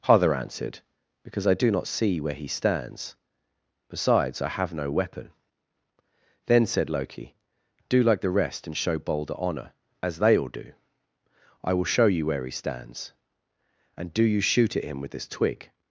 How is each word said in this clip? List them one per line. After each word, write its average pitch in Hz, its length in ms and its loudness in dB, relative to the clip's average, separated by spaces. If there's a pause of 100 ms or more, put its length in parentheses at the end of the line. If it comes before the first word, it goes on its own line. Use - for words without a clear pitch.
Hother 90 300 6
answered, 58 440 -8 (440)
"Because 98 220 -6
I 98 80 6
do 120 160 4
not 98 180 0
see 98 320 0
where 73 140 -2
he 71 140 -8
stands; 69 680 -4 (720)
besides 85 540 0
I 71 80 -4
have 87 240 -4
no 73 160 -4
weapon." 87 420 -4 (1160)
Then 117 180 6
said 90 240 -2
Loki, 69 460 -6 (520)
"Do 127 140 4
like 113 200 4
the 92 140 -2
rest 85 300 0
and 78 100 -8
show 82 220 -2
Balder 76 380 -4
honour, 78 380 -6 (280)
as 87 160 -4
they 107 200 4
all 67 120 -2
do. 57 240 -12 (920)
I 92 120 2
will 92 160 0
show 117 160 4
you 87 180 2
where 73 200 -2
he 65 60 -8
stands, 60 640 -10 (800)
and 87 160 -8
do 110 120 4
you 104 180 4
shoot - 340 2
at - 100 -2
him 71 160 -6
with 69 100 -8
this - 160 -10
twig." - 420 -2 (220)